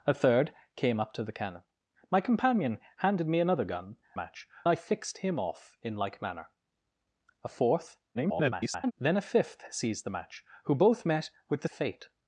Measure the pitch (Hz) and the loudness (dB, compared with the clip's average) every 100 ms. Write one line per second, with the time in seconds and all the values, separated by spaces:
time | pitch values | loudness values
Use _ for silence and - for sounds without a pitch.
0 | - 139 135 120 160 - _ - 127 110 | 0 4 6 6 2 -4 _ -2 0 2
1 | 107 - 107 - 101 90 _ _ _ _ | -2 -4 -8 -6 -8 -8 _ _ _ _
2 | _ 185 - 233 262 233 135 104 - - | _ 0 2 2 4 2 0 -4 -10 0
3 | 185 196 160 165 175 165 98 87 92 110 | 0 2 2 2 2 2 0 -6 -8 -18
4 | _ 95 87 - - - 170 170 - 208 | _ -10 -10 -12 -20 -2 0 0 -2 -4
5 | - - 190 156 90 - - _ 113 104 | -4 -6 -4 -2 -4 -6 -18 _ -8 -4
6 | 98 - 101 85 78 _ _ _ _ _ | -4 -4 -8 -8 -14 _ _ _ _ _
7 | _ _ _ _ - - 120 165 - - | _ _ _ _ -14 0 2 2 -2 -20
8 | _ - 165 - 147 95 113 - 262 - | _ -4 -2 0 0 0 -4 -4 -4 -2
9 | 131 196 - 233 - - - - 117 104 | 0 0 2 0 0 -8 -14 -6 -4 -4
10 | - 95 - - _ - - 139 208 240 | -6 -8 -10 -18 _ -12 -2 4 4 4
11 | 165 156 - _ _ 147 - - 139 - | -2 -2 -4 _ _ -4 -4 -4 -6 -6
12 | - _ | -20 _